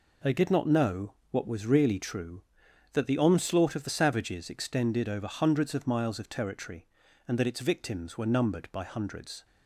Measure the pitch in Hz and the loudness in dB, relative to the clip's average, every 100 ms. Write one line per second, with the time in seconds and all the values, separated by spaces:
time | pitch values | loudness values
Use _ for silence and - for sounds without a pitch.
0 | _ _ 139 131 180 185 - 156 123 92 | _ _ -2 2 2 2 4 4 4 0
1 | 101 _ _ 127 - 110 107 143 143 95 | -8 _ _ -4 -2 -6 4 4 6 2
2 | - 98 85 90 _ _ _ _ _ 143 | -4 -8 -8 -12 _ _ _ _ _ -4
3 | 135 139 156 180 - 175 160 147 139 - | 0 4 6 6 4 4 4 0 -6 0
4 | 156 117 107 90 - - - 131 120 113 | 2 2 -4 -8 -10 -10 -4 0 0 0
5 | 107 104 98 - 160 151 151 139 - 120 | -2 -4 -6 0 2 2 0 -2 -2 -2
6 | 113 104 104 - 101 95 - 85 _ _ | -2 -4 -8 -6 -6 -6 -12 -14 _ _
7 | _ _ - 120 123 123 127 185 - 95 | _ _ -4 0 0 -2 -4 -4 -4 -6
8 | 85 - 113 123 117 87 - 95 90 113 | -6 -4 0 2 2 0 -8 -8 -8 -6
9 | 101 82 - - _ _ | -6 -8 -14 -16 _ _